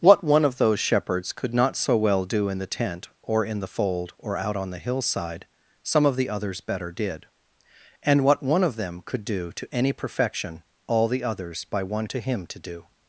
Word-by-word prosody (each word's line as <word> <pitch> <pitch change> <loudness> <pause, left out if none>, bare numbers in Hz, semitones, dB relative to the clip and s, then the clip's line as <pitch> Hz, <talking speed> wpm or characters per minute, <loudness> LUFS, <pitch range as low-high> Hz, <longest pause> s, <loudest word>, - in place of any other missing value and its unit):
What 200 +2 +10
one 150 -1 +6
of 130 -3 +1
those 110 -4 +4
shepherds 90 0 +1
could 125 -2 -5
not 125 +2 +3
so 125 - +3
well 100 -4 +3
do 100 +1 0
in 95 - -3
the 95 - -4
tent 95 -3 -4
or 110 0 +1
in 110 -2 -4
the 95 - -5
fold 90 -3 -2
or 100 -3 -5
out 105 -1 -2
on 95 -1 -4
the 90 - -8
hillside, 110 -9 -2 0.4
some 150 -1 +4
of 140 - +2
the 130 0 0
others 105 -3 -4
better 90 -2 -5
did. 90 -3 -5 0.7
And 145 -1 +4
what 145 +1 +6
one 155 +8 +3
of 150 -11 +1
them 90 -5 -6
could 125 -5 -5
do 95 -5 -4
to - - -8
any 130 +2 +2
perfection 80 -9 -3 0.2
all 115 -1 +3
the 125 +2 -2
others 90 -8 -4
by 100 -2 -2
one 105 +3 -3
to 130 - -4
him 120 -7 -3
to - - -11
do. 85 -1 -10
105 Hz, 215 wpm, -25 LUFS, 95-125 Hz, 0.7 s, What